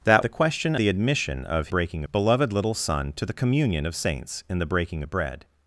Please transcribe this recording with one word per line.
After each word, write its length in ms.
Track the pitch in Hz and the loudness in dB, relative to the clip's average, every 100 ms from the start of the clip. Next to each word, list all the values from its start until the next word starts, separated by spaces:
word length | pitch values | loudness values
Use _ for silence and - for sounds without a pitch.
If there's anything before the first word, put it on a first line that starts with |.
That 220 | - 110 | 6 4
the 80 | 117 | 4
question 480 | - 160 - 165 156 | 0 0 0 -2 2
the 120 | 104 | 2
admission 580 | 92 117 143 - 67 62 | 2 0 0 -2 -6 -2
of 220 | 80 78 | -2 0
breaking, 380 | 90 85 82 | 0 0 -4
beloved 480 | 73 104 104 127 139 | -2 2 4 4 2
little 200 | 101 107 | 0 0
son 380 | 113 - 76 69 - | -2 -2 -2 -2 -4
to 80 | |
the 80 | - | -6
communion 520 | - 123 139 139 80 | -2 0 2 2 0
of 120 | 78 85 | -2 -2
saints 480 | 92 69 - - - | -2 -2 -8 -14 -6
in 100 | 90 | -4
the 60 | |
breaking 380 | 80 87 85 82 | 0 0 -2 -4
of 80 | 76 | -4
bread. 380 | 95 71 67 - _ | -4 -4 -8 -18 _